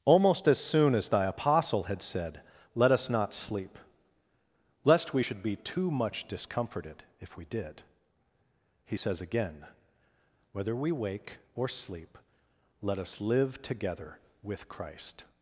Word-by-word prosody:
Almost 175 Hz, +2 st, +7 dB
as 145 Hz, -, +7 dB
soon 150 Hz, -5 st, +5 dB
as 105 Hz, -, 0 dB
thy 95 Hz, -, +4 dB
apostle 145 Hz, -, +2 dB
had 100 Hz, -2 st, -5 dB
said, 80 Hz, -6 st, -2 dB, 0.3 s
Let 125 Hz, +2 st, +6 dB
us 130 Hz, 0 st, +3 dB
not 110 Hz, -4 st, 0 dB
sleep, 100 Hz, -3 st, -4 dB, 1.1 s
lest 160 Hz, +1 st, +6 dB
we 130 Hz, -2 st, +3 dB
should 100 Hz, -5 st, -3 dB
be 105 Hz, -3 st, -2 dB
too 180 Hz, 0 st, -2 dB
much 115 Hz, -7 st, -2 dB
discomforted 120 Hz, -10 st, -6 dB, 0.2 s
if -, -, -17 dB
we -, -, -13 dB
did, -, -, -8 dB, 1.0 s
he -, -, -5 dB
says -, -, -1 dB
again, 90 Hz, -6 st, -4 dB, 0.9 s
Whether 110 Hz, +4 st, -3 dB
we 150 Hz, +6 st, 0 dB
wake 105 Hz, -, -5 dB, 0.2 s
or 125 Hz, +2 st, -2 dB
sleep, 100 Hz, -10 st, -8 dB, 0.6 s
let 100 Hz, -1 st, -2 dB
us 95 Hz, +2 st, -8 dB
live 130 Hz, +5 st, +1 dB
together 105 Hz, -, -6 dB, 0.2 s
with -, -, -9 dB
Christ. -, -, -10 dB
115 Hz, 140 wpm, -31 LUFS, 100-135 Hz, 1.1 s, Almost